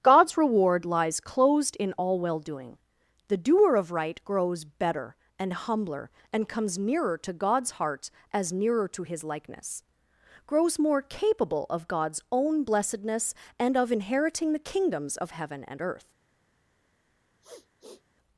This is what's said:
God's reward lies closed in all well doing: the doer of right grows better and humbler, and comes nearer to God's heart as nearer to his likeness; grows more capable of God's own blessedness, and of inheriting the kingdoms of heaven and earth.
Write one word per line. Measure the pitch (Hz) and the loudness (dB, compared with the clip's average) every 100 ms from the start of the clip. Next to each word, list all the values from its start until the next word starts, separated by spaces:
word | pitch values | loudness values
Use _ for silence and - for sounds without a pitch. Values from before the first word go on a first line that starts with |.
God's | 262 285 349 | 8 8 6
reward | - 285 220 185 175 | 2 4 4 4 2
lies | 170 170 165 - | 0 0 0 -4
closed | - - 262 294 277 | -6 2 4 4 0
in | - 202 - | -4 -4 -2
all | 185 185 | -2 0
well | 175 160 | 0 -4
doing: | 151 139 123 - _ _ _ _ _ | -6 -10 -12 -20 _ _ _ _ _
the | |
doer | 196 170 359 415 | -2 4 6 6
of | 226 170 | 4 2
right | 170 156 170 | -4 -4 -8
grows | - 196 180 175 | -4 0 0 -2
better | 151 _ 175 156 120 - _ - | -10 _ -2 -2 -8 -16 _ -8
and | 190 | -6
humbler, | 180 - 220 190 139 - _ _ | -6 -2 -2 -2 -8 -12 _ _
and | 220 220 | -4 -4
comes | 233 214 175 | -4 -4 -2
nearer | 202 311 247 165 | -2 0 0 -2
to | - | -6
God's | 170 196 254 247 | -4 0 0 -2
heart | - 156 139 - _ _ | -4 -4 -4 -12 _ _
as | 202 175 | -4 -2
nearer | 185 214 233 190 | -2 0 0 -2
to | - | -6
his | 170 165 | -8 -8
likeness; | 156 151 - - - - _ _ _ _ _ - - | -8 -10 -10 -14 -12 -14 _ _ _ _ _ -20 0
grows | 302 339 320 | 2 2 2
more | 302 277 | 2 2
capable | 269 - 427 427 190 151 - | -2 -2 0 2 0 -2 -2
of | 170 160 | -6 -2
God's | 170 156 156 _ | -2 -2 -4 _
own | 247 294 311 | 0 2 0
blessedness, | 240 208 208 214 214 226 - - - - | 2 0 0 -6 -4 -4 -4 -8 -20 -2
and | 247 | 0
of | 262 247 | 2 2
inheriting | 240 196 262 311 - 320 | -2 0 0 0 -2 -2
the | 302 | -2
kingdoms | - 392 370 160 143 - | -2 0 0 -2 -6 -6
of | 175 | -8
heaven | 160 151 143 | -8 -10 -10
and | - 139 | -12 -8
earth. | 175 - _ _ _ _ _ _ _ _ _ _ _ _ _ _ - - _ _ - - _ _ _ | -6 -6 _ _ _ _ _ _ _ _ _ _ _ _ _ _ -20 -20 _ _ -20 -20 _ _ _